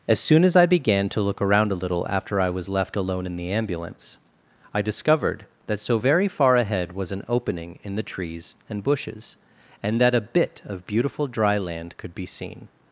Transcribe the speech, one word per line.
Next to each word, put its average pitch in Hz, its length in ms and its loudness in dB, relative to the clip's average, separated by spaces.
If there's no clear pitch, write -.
As - 120 4
soon 156 240 6
as 180 120 4
I 175 100 8
began 113 440 2
to 107 120 -2
look 98 200 -2
around 101 300 4
a 98 40 0
little 87 340 -2
after 98 320 0
I 92 80 2
was 90 200 -4
left 95 280 -2
alone 92 300 -2
in 90 100 -6
the 87 160 -4
ambulance, 90 640 -4
I 104 80 0
discovered 104 640 0
that 104 140 -2
so 120 180 0
very 147 320 2
far 131 280 2
ahead 101 360 0
was 92 200 -6
an 98 160 -6
opening 87 540 -2
in 98 140 -6
the 110 60 -2
trees 82 520 -8
and 104 140 -6
bushes, - 520 -4
and 110 180 0
that 123 140 4
a 120 60 4
bit - 460 -2
of 92 200 -8
beautiful 131 400 0
dry 107 320 2
land 85 400 -6
could 87 160 -12
be 92 120 -6
seen. 98 420 -10